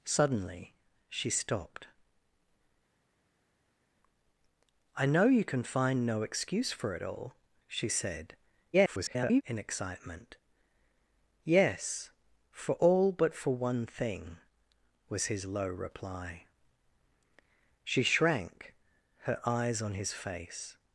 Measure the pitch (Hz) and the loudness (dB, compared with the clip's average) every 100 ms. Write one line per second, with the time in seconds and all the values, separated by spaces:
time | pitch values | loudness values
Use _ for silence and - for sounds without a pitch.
0 | - - 147 120 90 90 92 _ _ _ | 0 4 4 4 -2 -8 -14 _ _ _
1 | _ - 120 - - 110 82 - - _ | _ -6 -2 -2 0 -4 -4 -16 -18 _
2 | _ _ _ _ _ _ _ _ _ _ | _ _ _ _ _ _ _ _ _ _
3 | _ _ _ _ _ _ _ _ _ _ | _ _ _ _ _ _ _ _ _ _
4 | _ _ _ _ _ _ _ _ _ - | _ _ _ _ _ _ _ _ _ 0
5 | 139 160 226 254 - 131 117 131 131 131 | 2 6 6 6 4 -2 0 0 2 2
6 | 120 110 110 - - 196 262 - 110 87 | 0 0 -2 -4 -2 -2 -2 -4 -4 -4
7 | 95 101 120 - _ _ _ - 113 - | -6 -8 -10 -14 _ _ _ -6 -2 -2
8 | 104 78 80 - _ _ _ 180 196 98 | -4 -6 -12 -20 _ _ _ 4 4 2
9 | - 151 - 254 - 113 - - 95 90 | -4 -2 2 2 2 -6 -6 -6 -6 -8
10 | - 82 - - _ _ _ _ _ _ | -12 -14 -16 -20 _ _ _ _ _ _
11 | _ _ _ _ - 175 165 90 - - | _ _ _ _ 4 6 6 0 -8 -8
12 | - _ _ _ _ - - 135 170 185 | -12 _ _ _ _ -8 -4 4 6 6
13 | 196 180 160 - 143 123 123 123 113 - | 4 2 0 0 -2 0 0 -2 -4 -4
14 | 120 90 82 82 _ _ _ _ _ _ | -4 -4 -10 -16 _ _ _ _ _ _
15 | _ 101 - 104 95 101 95 92 92 - | _ -4 -2 -4 -4 -4 -4 -4 -8 -8
16 | 98 92 90 85 - _ _ _ _ _ | -8 -8 -8 -12 -18 _ _ _ _ _
17 | _ _ _ - _ _ _ _ - - | _ _ _ -20 _ _ _ _ -2 0
18 | 120 - 165 135 90 - - _ _ _ | 2 4 4 2 -4 -14 -20 _ _ _
19 | _ _ - 117 - 120 120 110 107 98 | _ _ -6 -2 0 0 0 -2 -4 -4
20 | 98 - 101 87 85 - - - _ | -6 -6 -8 -8 -10 -12 -14 -16 _